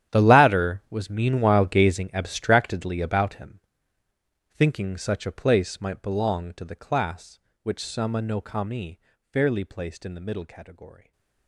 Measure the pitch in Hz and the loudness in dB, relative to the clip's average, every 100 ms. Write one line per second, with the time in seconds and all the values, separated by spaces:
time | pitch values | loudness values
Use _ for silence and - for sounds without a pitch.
0 | _ 107 107 131 143 95 87 92 _ 110 | _ 4 8 8 8 4 -2 -4 _ -10
1 | 98 104 123 131 110 104 92 98 98 90 | -8 -4 -2 2 4 4 4 4 4 2
2 | 92 95 90 - - 113 - 92 90 87 | -6 -6 -6 -8 2 2 2 -8 -6 -4
3 | 85 98 101 - - - _ _ _ _ | -2 0 -2 -6 -20 -20 _ _ _ _
4 | _ _ _ _ _ _ 151 - 98 90 | _ _ _ _ _ _ 0 0 -8 -6
5 | - 101 95 - 143 113 90 - 98 92 | -4 -4 -6 -4 2 2 2 -8 -8 -6
6 | 104 98 110 90 85 85 85 85 - 139 | -4 -2 -2 -2 -6 -14 -14 -14 -4 -4
7 | 90 85 - - _ _ 110 104 - - | -4 -8 -18 -20 _ _ -8 -6 -8 -6
8 | 113 113 110 107 - 110 101 123 85 87 | -4 -4 -4 -6 -6 -6 -6 -8 -10 -14
9 | _ _ _ 135 143 110 92 - 85 - | _ _ _ -2 0 0 -6 -8 -10 -10
10 | 95 87 95 98 85 - 90 85 82 85 | -12 -10 -8 -8 -10 -16 -20 -20 -20 -20
11 | _ _ _ _ | _ _ _ _